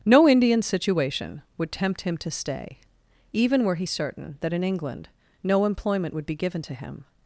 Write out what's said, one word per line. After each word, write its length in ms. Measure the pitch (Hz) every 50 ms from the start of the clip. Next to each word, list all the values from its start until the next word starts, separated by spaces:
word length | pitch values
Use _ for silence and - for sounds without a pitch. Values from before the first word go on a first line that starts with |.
| -
No 240 | 208 240 285 330
Indian 360 | 302 262 254 247 240 233 233 208
situation 800 | - - 185 - - 185 165 139 135 - - - 80 87 147 _ _ _ -
would 120 | 165 156
tempt 300 | - - 196 190 185 -
him 160 | - 185 170
to 140 | 156 - 165
stay, 480 | - - - - 135 131 - - - _ _ _ _ _ _ _ _ _ _ _ -
even 300 | 214 233 240 277 269 233
were 120 | 196 180
he 100 | 160 185
certain 540 | 175 - - 151 131 - - - 160 143 143
that 140 | - 165 170
in 100 | 175 180
England 460 | 190 190 175 151 131 120 - - - _ _ _ _ _ _ -
no 220 | 185 196 196 202
employment 500 | 208 202 - - 208 202 196 180 156 -
would 120 | 156 151
be 100 | - 156
given 260 | 151 185 185 - 165
to 120 | 147 - 139
him. 320 | 120 120 143 139 - 143 _ _ _ _